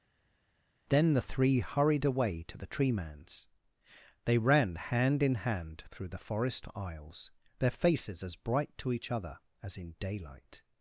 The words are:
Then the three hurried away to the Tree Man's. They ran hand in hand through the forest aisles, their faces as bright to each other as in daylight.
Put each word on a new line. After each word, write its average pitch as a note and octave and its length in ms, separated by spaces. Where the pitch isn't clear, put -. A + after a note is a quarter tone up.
Then D#3 240
the C3 100
three C3 380
hurried C#3+ 440
away B2 400
to - 120
the - 100
Tree C3+ 260
Man's. D#2 560
They A#2+ 140
ran A2+ 380
hand C3 460
in C3 140
hand F2 520
through F#2+ 200
the F#2 160
forest A#2 500
aisles, D#2+ 560
their D#3+ 120
faces D3 520
as F2+ 140
bright C3 420
to B2+ 140
each - 180
other F#2+ 280
as F#2+ 160
in E2+ 220
daylight. E2+ 640